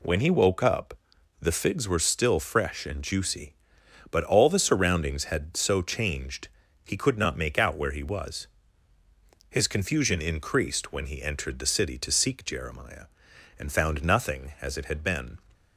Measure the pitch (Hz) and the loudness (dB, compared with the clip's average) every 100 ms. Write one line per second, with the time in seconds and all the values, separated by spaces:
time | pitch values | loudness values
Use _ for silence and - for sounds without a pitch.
0 | - 90 151 170 95 92 123 - - - | 0 2 4 6 6 6 2 2 -4 -20
1 | _ _ _ _ 80 - - 196 104 85 | _ _ _ _ -2 2 0 0 0 0
2 | - - 120 85 - 113 82 - 71 71 | 0 2 2 2 2 0 0 -6 -8 -8
3 | 69 98 90 - 73 _ _ _ _ - | -2 -2 -2 -6 -10 _ _ _ _ -20
4 | - 82 - 101 147 185 - 101 90 87 | -2 -2 6 8 8 6 4 4 4 2
5 | 73 69 - 80 76 - - 98 87 - | 0 -4 -4 -6 -6 -4 0 0 0 -2
6 | 107 67 65 - - - _ _ - 98 | -2 -4 -8 -12 -14 -20 _ _ -10 0
7 | 143 110 87 80 78 - 104 78 71 73 | 0 2 0 0 -2 2 0 0 -4 -4
8 | 67 98 67 - - _ _ _ _ _ | -6 -6 -6 -10 -14 _ _ _ _ _
9 | _ _ _ _ _ 135 - 107 92 156 | _ _ _ _ _ -2 0 0 0 0
10 | 131 92 82 78 - - - - - 71 | 2 0 0 -4 0 0 0 -4 -4 -8
11 | 71 71 73 71 - 65 - - 85 64 | -6 -6 -6 -6 -6 -4 -2 0 -2 -4
12 | - - 131 131 - - 117 - 120 - | -2 0 0 -4 -10 -8 -10 -12 -16 -18
13 | - _ - - - - 76 85 80 73 | -20 _ -20 -20 -20 -12 -4 0 0 0
14 | 82 110 - 65 67 - 67 73 - 76 | 2 2 2 -6 -10 -8 -6 -6 -6 -4
15 | 80 76 62 - - _ _ | -2 -4 -6 -14 -20 _ _